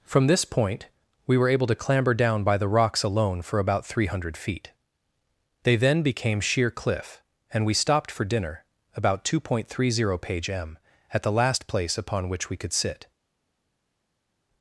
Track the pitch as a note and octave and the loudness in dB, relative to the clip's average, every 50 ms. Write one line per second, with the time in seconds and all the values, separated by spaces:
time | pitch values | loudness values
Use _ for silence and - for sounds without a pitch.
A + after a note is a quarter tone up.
0 | _ - - C#3+ C3 C3+ F3 F#3 - - - - A2+ F#2+ G#2+ - - - _ _ | _ 2 2 4 6 6 4 2 2 -2 0 0 0 0 -2 -6 -10 -20 _ _
1 | _ _ _ _ _ - B2+ B2+ B2 B2+ C3+ C3 C3 A2+ A2+ - - - C#3 C3+ | _ _ _ _ _ 2 2 4 4 4 2 2 2 0 0 -2 0 0 2 2
2 | C3 B2+ B2 A2+ A#2+ A#2 A2 G#2+ G2+ G#2 G#2 G2 G#2+ G2 G#2 A2+ A2+ G#2+ - - | 4 2 2 2 2 2 2 2 2 2 2 2 2 2 4 4 4 4 0 -2
3 | - G#2 G2 A2 A2 G2 F2+ F2 E2+ - - G#2 F#2+ G2+ G2 G2 - - - A#2+ | -2 0 0 2 0 0 0 -4 -4 -2 -2 0 0 2 0 -2 -2 -4 -2 -2
4 | A2 F2 G2 F#2+ E2+ E2+ D#2+ - - - F#2 - - - _ _ _ _ _ _ | 0 0 -2 -4 -6 -6 -10 -8 -8 -8 -8 -8 -10 -18 _ _ _ _ _ _
5 | _ _ _ _ _ _ _ _ _ _ _ _ _ B2+ A#2+ A2 B2 C3+ D3+ E3 | _ _ _ _ _ _ _ _ _ _ _ _ _ 2 4 4 4 2 2 2
6 | D#3 C#3+ A#2+ - - A2+ G#2+ G#2 F#2+ - - C3+ B2 A#2 - - - B2 F#2 - | 2 0 -2 0 -2 0 0 0 0 0 0 0 0 0 -2 -2 -2 -2 -2 -2
7 | - - - - _ _ _ _ _ _ - A2 G#2+ G#2+ G#2 - - - D3 D3+ | -6 -14 -18 -20 _ _ _ _ _ _ -2 0 0 2 0 0 2 2 2 0
8 | - - - - A2+ F#2+ A2+ A2+ F#2 D#2 D#2+ - _ _ _ _ _ _ _ - | 0 -4 -6 -6 -2 -2 0 -2 -2 -4 -8 -12 _ _ _ _ _ _ _ 0
9 | G2+ G#2 G2 F#2+ _ - - D#3+ - - C3 A2+ A2 - - - B2+ B2+ A2+ A#2 | 0 0 0 0 _ -2 -2 -2 -2 -2 -2 -2 -2 -6 -2 0 0 0 2 0
10 | A2+ G2+ F#2 F2 - - F#2+ E2+ E2+ - G2 F#2 E2+ D#2+ D#2+ _ _ _ _ _ | 0 0 0 -2 -4 -4 -6 -4 -4 -4 -6 -6 -8 -10 -14 _ _ _ _ _
11 | _ _ - G#2+ - A2 G#2 A2+ A#2+ C3 - - - - - G2+ F2 E2 - - | _ _ -4 -2 0 2 2 2 2 2 0 -2 -4 -2 -2 -2 0 0 -4 -6
12 | G#2 - A2 G2 F#2 F#2 F#2 F2 - - F#2+ - - F2+ - - - G2 D2+ - | -4 -4 -4 -4 -2 -4 -4 -6 -6 -8 -8 -8 -6 -4 -4 -2 -2 -4 -6 -8
13 | - _ _ _ _ _ _ _ _ _ _ _ _ _ _ _ _ _ _ _ | -16 _ _ _ _ _ _ _ _ _ _ _ _ _ _ _ _ _ _ _
14 | _ _ _ _ _ _ _ _ _ _ _ _ | _ _ _ _ _ _ _ _ _ _ _ _